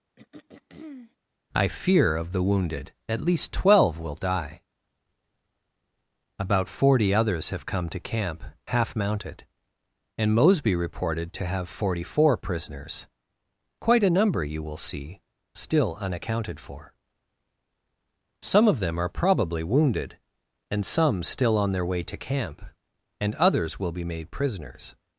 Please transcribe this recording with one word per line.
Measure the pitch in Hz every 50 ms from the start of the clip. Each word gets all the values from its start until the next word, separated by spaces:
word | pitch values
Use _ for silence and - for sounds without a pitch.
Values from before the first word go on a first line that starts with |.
| _ _ _ _ 220 _ - 302 _ _ - 277 _ _ - - 320 311 277 254 240 226 _ _ _ _ _ _ _ _ -
I | 110 101
fear | 92 - - - 180 190 175 117 82 78
of | 82 82 87
the | 90 92
wounded | 92 98 101 98 92 82 78 69 69 - _ _ _
at | - 113 -
least | 143 170 180 - - -
twelve | - - - 190 208 190 131 87 76
will | 80 82 78 76
die. | - - 92 92 90 78 73 - - _ _ _ _ _ _ _ _ _ _ _ _ _ _ _ _ _ _ _ _ _ _ _ _ _ _ _ _ _ _ _ _ _ _ _
About | - 98 92 104 95 95
forty | - - - 139 139 135 120 107 95
others | 98 107 117 110 90 82 - -
have | - 85 -
come | - - 92 87 82
to | - 87
camp | - - - 113 101 87 80 - - - - _ _
half | - - 123 117 - -
mounted, | 107 101 101 107 104 - - - - - _ _ _ _ _ _ _ _ _ _ _ _ _ _
and | - 110 107 107
Mosby | 113 127 175 196 156 - 110 92
reported | 87 87 82 - - 92 82 82 82 85 85 -
to | - 95
have | 87 98 95 90
forty | - - - 110 95 90 87 85
four | - - 151 156 151 120
prisoners; | - - - 90 82 - - 76 69 69 - - - - _ _ _ _ _ _ _ _ _ _ _ _ _ _ _
quite | - - 240 233 208
a | 185
number, | 165 180 220 220 143 95 76
you | 73 78 78
will | 78 78 76
see, | - - - - 73 69 78 98 - _ _ _ _ _ _ _
still | - - - 160 156 123 90 82 -
unaccounted | 104 92 92 87 - - 113 117 107 - 80 78
for. | - - 80 76 - - _ _ _ _ _ _ _ _ _ _ _ _ _ _ _ _ _ _ _ _ _ _ _ _ _ _ _ _ _ _ -
Some | - - 208 233
of | 226 160
them | 113 98 82 82 87
are | 87 87
probably | - - - 190 190 139 98 82 82 80 82
wounded, | 85 110 143 160 139 98 82 71 67 - _ _ _ _ _ _ _ _ _ _ _
and | - 104 101
some | - - - 165 147 110 90 82
still | - - - 127 117 110
on | 104 101 98
their | 95 92 90
way | 87 92 90 85
to | - -
camp, | - - - 135 139 113 82 80 - - - _ _ _ _ _ _ _ _ _ _
and | 104 104 107
others | - 160 190 165 131 82 - - -
will | 98 87
be | 82 90 85
made | 85 82 82 80 -
prisoners. | - - 139 135 107 90 71 60 - - - - - _ _ _ _